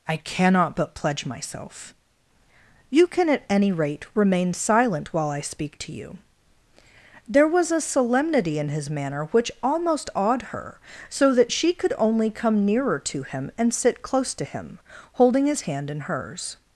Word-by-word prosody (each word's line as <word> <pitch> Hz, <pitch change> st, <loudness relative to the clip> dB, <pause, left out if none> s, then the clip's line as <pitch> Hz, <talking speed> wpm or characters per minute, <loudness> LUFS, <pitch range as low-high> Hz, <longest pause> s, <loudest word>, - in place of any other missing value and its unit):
"I 160 Hz, 0 st, -1 dB
cannot 185 Hz, +1 st, +2 dB
but 160 Hz, -5 st, -3 dB
pledge 150 Hz, -3 st, -3 dB
myself." -, -, -11 dB, 1.0 s
"You 325 Hz, +7 st, +7 dB
can 360 Hz, -1 st, 0 dB
at 275 Hz, -, +1 dB
any 200 Hz, 0 st, +3 dB
rate 150 Hz, -4 st, -3 dB
remain 185 Hz, -4 st, +2 dB
silent 220 Hz, -7 st, +1 dB
while 155 Hz, -3 st, -1 dB
I 145 Hz, 0 st, -5 dB
speak 150 Hz, 0 st, -8 dB
to -, -, -10 dB
you." -, -, -13 dB, 1.1 s
There 290 Hz, +2 st, +6 dB
was 340 Hz, 0 st, +2 dB
a 330 Hz, -, +2 dB
solemnity 260 Hz, -, +1 dB
in 150 Hz, -1 st, -3 dB
his 150 Hz, 0 st, -5 dB
manner 145 Hz, 0 st, -5 dB
which 230 Hz, +9 st, +1 dB
almost 310 Hz, +4 st, -1 dB
awed 235 Hz, +6 st, 0 dB
her, -, -, -12 dB, 0.3 s
so 275 Hz, -2 st, +3 dB
that 240 Hz, -2 st, +4 dB
she 325 Hz, +9 st, +2 dB
could 370 Hz, +1 st, -2 dB
only 220 Hz, 0 st, +2 dB
come 215 Hz, -2 st, +1 dB
nearer 240 Hz, -, +1 dB
to 140 Hz, +1 st, -5 dB
him 135 Hz, 0 st, -9 dB
and 235 Hz, 0 st, +2 dB
sit 245 Hz, 0 st, +1 dB
close 265 Hz, -1 st, -1 dB
to -, -, -7 dB
him, -, -, -12 dB, 0.3 s
holding 255 Hz, +2 st, +4 dB
his 295 Hz, -2 st, 0 dB
hand 145 Hz, -3 st, -6 dB
in 150 Hz, 0 st, -8 dB
hers. -, -, -7 dB
220 Hz, 170 wpm, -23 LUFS, -, 1.1 s, You